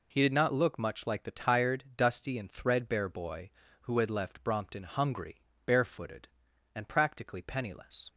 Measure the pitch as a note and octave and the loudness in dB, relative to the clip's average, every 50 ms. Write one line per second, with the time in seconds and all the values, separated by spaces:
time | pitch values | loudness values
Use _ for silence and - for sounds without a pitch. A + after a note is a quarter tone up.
0 | _ _ - C3+ C#3 C3+ C3+ C#3+ D#3 D3 C#3+ C3+ E3+ D#3+ - - A2 A2 G#2+ - | _ _ 2 4 4 4 6 4 2 2 2 2 2 2 2 0 -4 -4 -4 -4
1 | - A#2+ G#2+ G2+ _ - - - - - A#2+ B2 B2 B2+ C3 C3+ - - B2+ - | -4 -4 -4 -4 _ -10 -10 -2 2 4 4 4 4 2 0 -4 -6 -14 0 2
2 | B2+ B2 - - - C3+ B2+ A2+ G2+ F2+ - - - B2 B2 B2 B2 - A#2 G#2+ | 2 2 2 0 -6 -6 -6 -6 -8 -10 -14 -2 0 2 2 2 0 0 -2 -2
3 | G2+ F#2 - F2+ F2 E2 D#2+ E2 F2+ G#2 _ _ _ _ _ _ _ - A#2+ A#2+ | -2 -4 -6 -6 -6 -6 -6 -8 -10 -14 _ _ _ _ _ _ _ 0 2 2
4 | A2+ G#2+ A2 G#2 F#2+ - _ - _ A#2 A2 G#2+ G2 - - G2+ F#2 F2+ - C#3 | 2 2 0 -2 -2 -4 _ -6 _ 0 0 0 -2 -6 -12 -12 -12 -6 -2 0
5 | C#3+ C#3+ B2+ G2 E2 E2 - _ _ _ _ _ _ - A#2+ B2+ A#2+ - - - | 0 0 0 -4 -6 -8 -12 _ _ _ _ _ _ 4 4 4 4 2 -4 -12
6 | E2+ - - - - _ _ _ _ _ _ _ _ _ _ G#2+ G#2+ - - D#3 | -12 -12 -12 -16 -18 _ _ _ _ _ _ _ _ _ _ -10 -10 0 2 2
7 | D3+ D3 - - A#2+ - - F#2 - - - C3+ B2+ G#2 E2+ - - _ - - | 2 2 -2 -10 -12 -10 -10 -10 -10 -6 -6 -4 -4 -6 -10 -14 -16 _ -10 -10
8 | - - _ | -10 -10 _